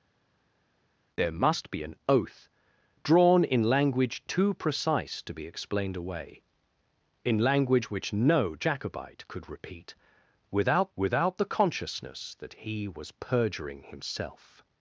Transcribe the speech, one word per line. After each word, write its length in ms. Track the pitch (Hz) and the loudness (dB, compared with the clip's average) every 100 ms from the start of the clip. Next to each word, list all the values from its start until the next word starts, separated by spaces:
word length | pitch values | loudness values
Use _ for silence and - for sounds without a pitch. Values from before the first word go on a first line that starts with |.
| _ _ _ _ _ _ _ _ _ _ _ - | _ _ _ _ _ _ _ _ _ _ _ -2
There 140 | 87 | -2
must 380 | 82 135 170 - | 2 0 0 -8
be 140 | 80 | -8
an 120 | 76 78 - | -8 -6 2
oath 400 | 135 90 - - _ _ _ _ _ | 2 2 -12 -20 _ _ _ _ _
drawn 400 | - 175 175 180 | 4 6 8 6
in 200 | 170 123 | 6 4
language 600 | 113 131 143 127 127 - - | 4 4 4 2 0 -2 -4
too 260 | - 202 | 0 0
precise 680 | - 160 139 - 143 71 - | 0 -4 -2 0 0 -2 -12
to 100 | - | -10
be 120 | 80 78 | -10 -10
explained 520 | - - 101 98 90 | -12 -4 -2 -2 -4
away, 440 | 90 85 73 - _ _ _ _ _ _ _ _ 123 | -6 -8 -10 -18 _ _ _ _ _ _ _ _ 0
in 120 | 110 | 2
language 540 | 120 139 127 127 - | 2 2 4 2 2
which 220 | 101 - | -6 -2
no 420 | 104 131 165 95 78 | 2 4 4 2 -2
Jacobite 720 | 160 139 101 65 65 - - | -2 -2 -6 -8 -12 -18 -12
could 220 | 92 80 | -12 -10
repeat 460 | - - 85 - - _ _ _ _ _ | -14 -12 -16 -18 -20 _ _ _ _ _
without 400 | 98 110 160 190 - | 0 2 2 0 -2
without 420 | 95 127 175 - | 0 2 0 -2
the 80 | |
consciousness 920 | 196 - 190 - - - 65 64 - - | -4 2 2 0 -8 -10 -12 -14 -16 -14
that 140 | - | -16
he 340 | - 110 107 101 | -12 -8 -6 -6
was 240 | 78 78 | -8 -14
perjuring 720 | _ - 123 110 92 73 71 | _ -2 0 0 -2 -10 -10
himself. 800 | - 71 - - 80 - - - _ _ | -14 -14 -10 -8 -8 -10 -20 -20 _ _